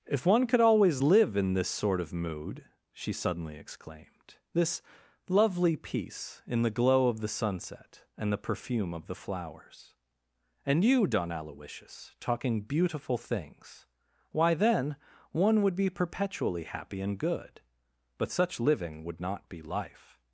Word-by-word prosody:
"If 140 -4 -3
one 230 +7 +6
could 245 0 +4
always 205 - +6
live 185 - +6
in 95 -2 +1
this 95 -1 0
sort 95 -3 0
of 85 -2 -6
mood!" 80 -3 -6 0.3
she - - -5
suddenly 80 -4 -4
exclaimed 75 +1 -16 0.2
"This 170 0 +1 0.5
lovely 185 -4 +4
peace - - -7
in 120 -1 0
the 115 -1 +2
glow 125 +2 +4
of 110 -2 -3
the 110 - -3
sunset 105 -4 -5
and 105 -1 -2
the 105 - +1
perfume 105 -8 -3
of 85 -2 -10
the - - -8
flowers! - - -10 0.7
and 150 +8 +3
you, 250 -3 +6
Don 90 - -1
Aloysius, 75 -2 -11
talking 120 -2 -1
beautiful 150 - -1
things! 115 -9 -8 0.4
why 165 +2 +4
then, 165 - +2 0.4
one 210 +5 +4
would 195 -3 +2
be 195 0 +2
perpetually 180 - -2
happy 95 +4 -8
and 100 0 -3
good! - - -3 0.6
But - - -2
such 180 -8 0
living 85 - 0
would 85 +1 -8
not 95 +3 -6
be 85 -3 -11
life! 80 - -8
120 Hz, 150 wpm, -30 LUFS, -, 0.7 s, one